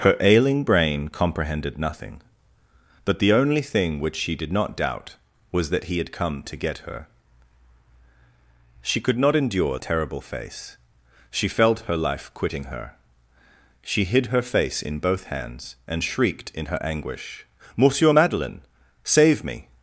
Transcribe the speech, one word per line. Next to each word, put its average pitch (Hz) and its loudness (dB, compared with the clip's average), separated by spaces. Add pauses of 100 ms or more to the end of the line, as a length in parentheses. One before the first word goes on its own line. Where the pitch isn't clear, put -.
Her 98 4
ailing 131 6
brain 78 2
comprehended 78 -2
nothing, 73 -8 (840)
but 95 0
the 101 6
only 143 4
thing 87 0
which 78 -2
she - -4
did 76 -6
not 101 -2
doubt 65 -6 (380)
was 85 0
that 87 0
he 87 -2
had 78 -4
come 76 -4
to 73 -12
get 78 -4 (100)
her. - -12 (1800)
She - -2
could 117 0
not 143 4
endure 95 0
terrible 78 -2
face; - -12 (560)
she - -2
felt 113 2
her 85 2
life 71 -2
quitting 73 -4
her; 60 -12 (920)
she - -2
hid 117 2
her 120 0
face 80 -2
in 76 -6
both 92 -2
hands, 62 -10 (140)
and 82 -4
shrieked - -2
in 80 -6
her 85 -4
anguish: 73 -8 (280)
"Monsieur 139 4
Madeleine, 139 2 (460)
save 151 4
me!" 73 -8 (140)